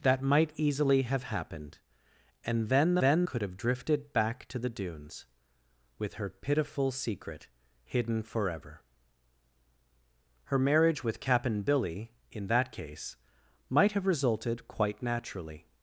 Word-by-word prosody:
That 130 0 +4
might 150 +3 +4
easily 145 -3 +3
have 125 0 -2
happened, 80 -7 -7 0.7
and 115 -2 -1
then 150 +7 +5
the 180 - +3
then 155 +7 +5
could 130 -11 -2
have 95 -3 -4
drifted 140 +6 -1
back 115 +2 0
to 125 +2 -5
the 125 +1 -2
dunes 85 -9 -8 0.7
with 105 - -4
her 105 -2 -4
pitiful 145 +4 -1
secret 120 -6 -6 0.4
hidden 115 - -1
forever. 105 - -4 1.6
Her 135 - 0
marriage 150 0 +4
with 115 -2 -2
Cap'n 120 -5 +1
Billy, 115 -4 -1 0.2
in 100 -3 -7
that 125 +2 +2
case, 75 -4 -9 0.5
might 195 +11 +5
have 200 -1 -1
resulted 120 - 0
quite 105 +3 -2
naturally. 95 -10 -5
120 Hz, 135 wpm, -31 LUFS, 105-140 Hz, 1.6 s, then